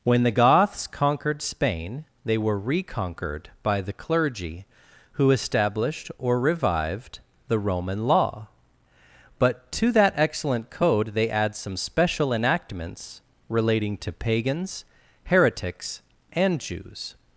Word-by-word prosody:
When 120 0 +4
the 120 - +4
Goths 125 - +5
conquered 145 +1 -1
Spain 125 - -3 0.2
they 110 -1 +1
were 110 -1 0
reconquered 95 - -4
by 100 -2 +1
the 100 +2 -7
clergy, 105 - -2 0.5
who 135 -1 +4
established 110 +2 0
or 125 -1 +1
revived 105 - -1 0.3
the 115 - +2
Roman 95 +1 -3
Law. 110 -6 +2 0.9
But 125 0 +1
to 235 +2 +2
that 210 -4 +6
excellent 140 -6 0
code 110 -11 +1
they 110 +1 +1
add 105 0 0
some 100 -3 -7
special 155 - +1
enactments 115 - -2 0.3
relating 110 -3 +1
to - - -7
pagans, 135 +11 -2 0.4
heretics, - - +2 0.3
and 180 -3 +2
Jews. - - -9
115 Hz, 115 wpm, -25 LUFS, 105-150 Hz, 0.9 s, that